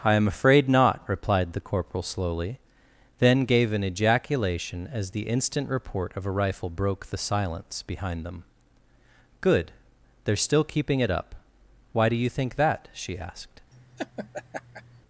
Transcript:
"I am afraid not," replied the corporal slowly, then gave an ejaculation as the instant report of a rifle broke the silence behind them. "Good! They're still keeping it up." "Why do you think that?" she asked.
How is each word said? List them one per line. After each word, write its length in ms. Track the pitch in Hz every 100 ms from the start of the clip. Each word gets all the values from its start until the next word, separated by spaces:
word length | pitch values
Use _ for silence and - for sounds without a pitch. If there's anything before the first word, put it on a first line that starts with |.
"I 120 | 110
am 120 | 107 107
afraid 400 | - 135 143 135
not," 340 | 131 123 - -
replied 460 | 95 - 98 87
the 80 | 85
corporal 400 | - 95 - 90
slowly, 560 | - - 87 85 87 131 _ _ _ _ _ _
then 260 | 123 131
gave 260 | 120 120 117
an 120 | 107
ejaculation 1040 | 98 90 110 123 - 143 98 87 - 87 92
as 200 | 123 95
the 180 | 104 110
instant 400 | 120 - 147 123
report 480 | 131 - 98 87 -
of 80 |
a 60 | 98
rifle 400 | 98 98 - 90
broke 360 | 85 98 98 -
the 120 | 98
silence 640 | - 104 95 85 - -
behind 420 | - 90 95 85
them. 200 | 82 85 - _ _ _ _ _ _ _ _ _
"Good! 320 | 185 120 - - _ _ _ _
They're 120 | - 101
still 280 | - 147
keeping 360 | 151 156 143 135
it 100 | 113
up." 240 | 85 - - _ _ _ _ _
"Why 160 | 113 113
do 80 | 117
you 140 | 120
think 260 | - 127 -
that?" 320 | 151 - -
she 240 | - - 90
asked. 420 | 90 - - - - - - - 359 - 208 202 - - - - - -